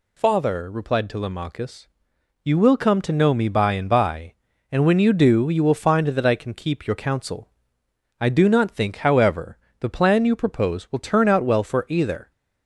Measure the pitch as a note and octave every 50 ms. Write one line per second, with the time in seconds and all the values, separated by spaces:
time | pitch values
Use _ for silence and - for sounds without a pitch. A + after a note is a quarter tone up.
0 | _ _ _ _ - A3 A3 G3 C#3+ A#2 F#2+ E2+ F2 F#2 G2 A2+ A2 - B2 A2+
1 | G#2+ G2+ - G#2+ G2+ G2 F#2 F2 F2 F2 - - A#2+ - - - - _ _ _
2 | _ _ _ _ _ _ _ _ _ D3 D3 E3+ G3+ B3+ C4+ - - A3 G3+ G3
3 | - - D#3 D3+ D#3 D3+ C3+ A#2 A2+ G#2+ G2 G#2+ G#2 G#2 G2+ F#2+ F#2+ F#2+ A#2 B2
4 | A2 E2+ D#2+ D#2+ E2 E2 _ _ _ _ _ _ _ _ - C3+ C#3+ D#3+ F3 F#3
5 | G3+ A3 G#3+ F3 D3+ B2+ A#2 A2+ B2 D3+ E3+ D#3+ D#3 D3+ D3+ - - D#3+ D#3 D#3+
6 | D#3+ D3 C3 C3 B2 B2 A#2+ - - B2+ A2 - - D#3 C#3+ - - - G#2 -
7 | - C#3 C3+ B2+ - - F2 F2 - _ _ _ _ _ _ _ _ _ _ _
8 | _ _ _ _ A#2 B2 B2 C3+ F#3 G#3 A3 A#3 A3+ - _ - G#2+ G2+ - -
9 | - C#3+ C#3+ B2+ A2+ G#2 E2 F2 E2 - - _ _ _ _ _ - A#2 - -
10 | F3 F#3 G3+ A3+ A#3 A#3 A#3 - - A3+ - - G#2+ F2+ E2+ F2+ - _ - B2+
11 | - - - A3 A3+ G#3 G3 F#3+ B2+ B2 A2+ G#2+ G#2 - - B2+ - _ D3+ E3+
12 | D#3 G#2+ E2+ - - _ _ _ _ _ _ _ _